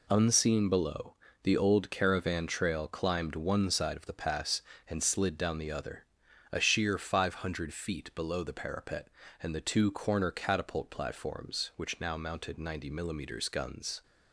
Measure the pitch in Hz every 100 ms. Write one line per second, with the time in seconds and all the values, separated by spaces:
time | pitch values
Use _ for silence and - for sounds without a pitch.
0 | _ 104 113 - 117 110 101 92 76 -
1 | - _ - _ - 95 98 104 92 -
2 | 95 95 90 87 82 - 87 80 78 -
3 | 95 87 82 78 82 101 95 - 78 76
4 | - - - 76 - - - - - 82
5 | - - 95 78 85 80 78 73 - -
6 | _ _ _ - - - - - 107 95
7 | - 98 92 - 92 87 80 - - 80
8 | - - 82 90 76 - - - - -
9 | - - - - 87 78 - 110 104 -
10 | - 104 90 - - 95 - - - -
11 | 67 - - - - - - - 85 -
12 | 87 80 80 82 - 80 80 78 71 76
13 | 85 78 65 57 - 73 65 - - -
14 | _ _ _